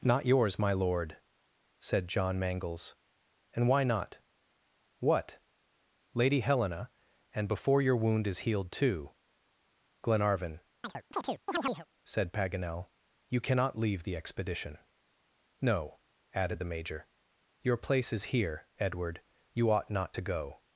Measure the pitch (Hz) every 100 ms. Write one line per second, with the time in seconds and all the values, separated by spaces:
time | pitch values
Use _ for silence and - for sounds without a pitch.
0 | 117 127 127 131 107 - 104 95 92 90
1 | 82 - _ _ _ _ _ _ - 104
2 | 90 - 95 92 92 90 87 82 - -
3 | _ _ _ _ _ - 120 139 131 107
4 | - - _ _ _ _ _ _ _ _
5 | 131 151 - - _ _ _ _ _ _
6 | _ 120 127 139 107 139 98 85 110 _
7 | _ _ _ - 101 107 - 139 131 123
8 | 110 110 104 90 113 104 92 - 135 87
9 | 71 _ _ _ _ _ _ _ _ _
10 | - 110 104 95 87 80 _ _ 214 -
11 | _ 381 - 202 - 349 269 175 165 _
12 | - - 90 113 95 92 87 82 92 _
13 | _ _ _ 123 - 127 131 110 110 95
14 | 98 87 - - 92 87 76 73 _ _
15 | _ _ _ _ _ _ 127 95 76 -
16 | _ _ _ 98 90 90 87 82 80 78
17 | - _ _ _ _ _ 127 120 - 135
18 | 123 110 - 127 90 76 - - 98 87
19 | 85 85 _ _ _ 117 113 107 - 101
20 | 92 - 95 85 71 - _